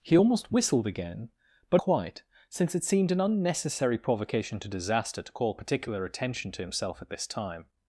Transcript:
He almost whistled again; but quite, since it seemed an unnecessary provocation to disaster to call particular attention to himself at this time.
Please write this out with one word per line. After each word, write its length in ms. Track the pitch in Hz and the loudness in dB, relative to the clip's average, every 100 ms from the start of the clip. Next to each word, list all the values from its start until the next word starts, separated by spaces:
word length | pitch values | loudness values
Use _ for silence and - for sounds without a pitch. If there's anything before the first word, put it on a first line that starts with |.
He 160 | - 170 | 6 6
almost 360 | 226 233 - | 8 4 2
whistled 340 | 247 - 131 104 | 0 4 2 2
again; 440 | 92 85 104 117 _ _ _ _ | -4 -6 -8 -10 _ _ _ _
but 120 | 175 | 4
quite, 460 | 196 151 82 - _ _ _ | 4 2 0 -10 _ _ _
since 260 | - 175 180 | -2 0 0
it 80 | |
seemed 280 | - 196 185 | 2 2 4
an 80 | 185 | 2
unnecessary 760 | 196 214 175 175 151 - 127 117 | 2 2 0 0 -4 0 0 2
provocation 600 | - 110 104 117 101 107 | 0 0 0 -2 -2 -8
to 80 | 110 | -6
disaster 540 | 95 90 113 107 - | -6 0 0 -2 -8
to 100 | - | -12
call 220 | - 117 | -4 -2
particular 500 | 98 - 135 131 101 92 | -2 -4 -4 -2 -4 -6
attention 460 | - 127 120 101 | -4 -6 -4 -8
to 100 | 90 | -8
himself 400 | 90 - 98 90 | -6 -4 -6 -8
at 80 | - | -12
this 160 | 82 - | -10 -8
time. 400 | - 98 82 82 _ | -6 -6 -8 -14 _